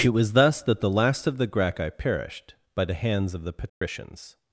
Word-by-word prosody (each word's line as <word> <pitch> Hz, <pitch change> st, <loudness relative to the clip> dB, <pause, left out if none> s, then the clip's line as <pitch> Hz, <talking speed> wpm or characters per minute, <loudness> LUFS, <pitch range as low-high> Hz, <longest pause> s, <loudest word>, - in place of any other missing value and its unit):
It 125 Hz, -2 st, +4 dB
was 110 Hz, -2 st, +2 dB
thus 145 Hz, +4 st, +6 dB
that 115 Hz, -4 st, 0 dB
the 105 Hz, -, +1 dB
last 120 Hz, +10 st, +2 dB
of 145 Hz, -5 st, 0 dB
the 125 Hz, -2 st, 0 dB
Gracchi 95 Hz, -3 st, -1 dB
perished, -, -, -6 dB, 0.2 s
by 95 Hz, -, 0 dB
the 95 Hz, -, -4 dB
hands 100 Hz, -2 st, -2 dB
of 85 Hz, -, -10 dB
the 90 Hz, -, -7 dB
Patricians. -, -, -10 dB
110 Hz, 210 wpm, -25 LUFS, 95-125 Hz, 0.2 s, thus